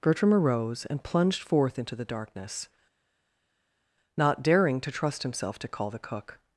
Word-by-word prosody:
Bertram 160 +7 +5
arose 120 - +1
and 145 -1 -6
plunged 180 +2 +2
forth 140 -6 +2
into 125 0 -6
the 120 0 -7
darkness, 110 -4 -8 1.5
not 145 -1 +3
daring 160 -5 +5
to 145 +1 -5
trust 150 +2 -3
himself 125 -2 -5
to - - -8
call 105 - -5
the 115 - -10
cook. 105 -1 -11
135 Hz, 155 wpm, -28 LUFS, 115-160 Hz, 1.5 s, Bertram